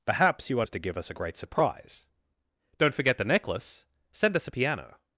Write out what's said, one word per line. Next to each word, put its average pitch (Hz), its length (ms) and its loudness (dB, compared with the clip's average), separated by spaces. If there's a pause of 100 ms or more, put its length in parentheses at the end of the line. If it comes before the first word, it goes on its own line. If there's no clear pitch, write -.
Perhaps - 440 2
you 127 100 2
are 113 60 2
as 110 100 0
to 92 80 -6
give 85 180 -4
us 90 120 -6
a - 40 -10
great 85 240 -6
surprise. - 680 -2 (720)
Don't 151 180 2
forget 131 220 2
the 98 80 0
necklace! - 600 -2 (260)
Send 208 240 0
us 160 120 0
a - 40 -8
piano. 123 500 -4 (180)